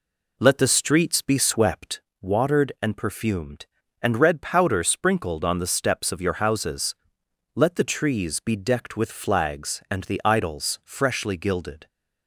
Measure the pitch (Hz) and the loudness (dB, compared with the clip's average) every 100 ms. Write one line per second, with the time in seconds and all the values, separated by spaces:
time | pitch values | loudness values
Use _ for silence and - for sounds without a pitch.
0 | _ _ _ _ 123 135 131 - - 156 | _ _ _ _ 4 6 2 2 4 2
1 | 170 - - 135 - - 104 - - - | 2 -2 0 0 2 2 2 2 -10 -14
2 | _ _ 95 104 139 147 135 - 107 104 | _ _ -2 0 2 2 0 -2 -6 -4
3 | 110 - 110 95 71 71 - _ _ _ | -6 -4 -2 -2 -6 -14 -20 _ _ _
4 | 120 113 160 170 - 175 175 98 85 - | -2 4 4 2 0 2 4 2 0 0
5 | 185 190 90 80 85 87 87 - 107 92 | 0 0 -2 -2 0 0 -2 -2 -2 -2
6 | - 90 87 80 107 110 85 69 - - | -4 -2 -2 0 0 0 -4 -6 -8 -8
7 | _ _ _ _ _ - 160 - - - | _ _ _ _ _ 0 0 2 -4 -2
8 | 151 117 85 - - 107 95 123 - 104 | -2 -2 -4 -4 -4 -4 0 -2 -2 -4
9 | 110 - - 95 78 73 76 - _ 95 | -4 -4 0 2 0 -4 -8 -10 _ -8
10 | - 101 107 110 90 76 - - _ - | -4 0 2 2 0 -6 -8 -8 _ -2
11 | 135 - 107 92 101 90 82 71 - _ | -2 0 -4 -4 -2 -2 -6 -14 -20 _
12 | _ _ | _ _